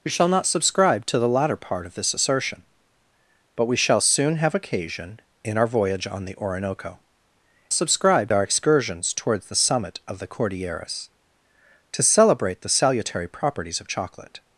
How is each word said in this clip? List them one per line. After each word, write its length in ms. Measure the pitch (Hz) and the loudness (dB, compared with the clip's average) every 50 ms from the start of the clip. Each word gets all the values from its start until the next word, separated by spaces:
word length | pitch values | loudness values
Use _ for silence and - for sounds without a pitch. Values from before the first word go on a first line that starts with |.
| _ | _
We 80 | 151 | -6
shall 160 | - - 175 | 2 2 4
not 200 | 175 185 185 - | 4 4 2 2
subscribe 580 | - - 170 - - - - 190 180 123 107 120 | 0 0 2 0 2 4 4 4 4 4 2 0
to 120 | - - 123 | -2 0 2
the 100 | 117 120 | 2 4
latter 280 | 120 131 147 156 110 | 4 2 2 0 -2
part 280 | - - - 101 90 87 | -4 -4 -6 -6 -6 -6
of 80 | 87 - | -8 -8
this 220 | 107 101 - - | -4 -4 -4 -2
assertion; 500 | - - - 135 135 - - - - - _ _ _ _ _ _ _ _ _ _ _ _ _ _ _ _ _ _ | -2 0 0 0 0 -2 -4 -8 -10 -18 _ _ _ _ _ _ _ _ _ _ _ _ _ _ _ _ _ _
but 120 | - 117 | -2 0
we 80 | 117 123 | 0 2
shall 260 | 117 - - 123 107 | 0 4 4 4 4
soon 360 | - - - - 139 151 165 | 4 2 2 4 2 0 2
have 180 | 156 160 156 - | 2 0 0 0
occasion, 640 | 196 - - - 95 82 82 - - 87 87 107 - _ _ _ _ - | -2 -4 -4 -4 -4 -4 -6 -10 -10 -12 -12 -14 -18 _ _ _ _ -6
in 160 | 113 107 110 | -2 2 2
our 80 | 117 | 2
voyage 400 | 113 123 117 101 95 95 92 - | 2 4 2 2 2 0 -2 -4
on 180 | 101 98 98 95 | -8 -8 -8 -8
the 100 | 90 95 | -10 -8
Orinoco, 600 | - 107 98 90 92 98 98 95 - - 85 92 - _ _ _ _ _ _ _ _ _ _ _ _ _ _ - | -6 -6 -4 -4 -2 -4 -4 -6 -6 -10 -12 -12 -14 _ _ _ _ _ _ _ _ _ _ _ _ _ _ -4
subscribe 580 | - 175 151 - - - 196 185 139 107 - | -2 0 0 0 2 4 4 4 4 2 2
our 100 | 107 101 | 2 2
excursions 720 | 98 - - - - 151 156 143 117 110 87 85 87 - | 2 2 -2 0 2 4 2 2 2 -2 -6 -6 -6 -6
towards 360 | - - - - 110 95 - - | -6 -4 -2 -2 -2 -2 -4 -4
the 120 | - - | -2 0
summit 400 | - - 147 123 101 87 _ - _ | 0 2 0 0 -2 -6 _ -14 _
of 100 | - 98 | -12 -10
the 100 | 98 101 | -10 -10
Cordilleras, 840 | - - - 120 101 95 90 92 90 82 82 82 - - - - _ _ _ _ _ _ _ _ _ _ _ _ _ _ _ _ _ | -12 -4 -4 -2 -2 -2 -4 -4 -6 -6 -8 -8 -10 -12 -12 -12 _ _ _ _ _ _ _ _ _ _ _ _ _ _ _ _ _
to 80 | - - | -4 0
celebrate 640 | - - - 214 220 214 160 - 110 92 92 _ | 2 4 6 6 6 6 6 2 0 -4 -4 _
the 100 | - 98 | -4 -2
salutary 560 | - - 151 131 131 117 95 - - 95 87 85 | 0 2 4 2 2 0 -2 -4 -4 -6 -6 -6
properties 520 | - - - 143 - - 85 85 85 - | -6 -4 -4 -2 -2 -4 -8 -8 -8 -10
of 80 | 101 | -8
chocolate. 520 | - - - 95 87 - - - - - - _ _ _ | -8 -6 -6 -6 -8 -10 -18 -20 -20 -20 -20 _ _ _